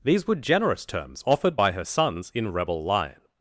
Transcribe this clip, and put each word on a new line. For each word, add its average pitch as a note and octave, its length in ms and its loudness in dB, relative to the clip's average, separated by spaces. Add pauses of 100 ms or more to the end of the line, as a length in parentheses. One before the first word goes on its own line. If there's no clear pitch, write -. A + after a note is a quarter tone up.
These F3 220 2
were A3 100 2
generous D#3+ 480 0
terms C#2+ 420 -8
offered D3+ 320 2
by G2+ 180 4
her F2+ 120 -6
sons F#2 500 -2
in A2 180 -2
rebel E2+ 320 -2
lion. F2 360 0 (200)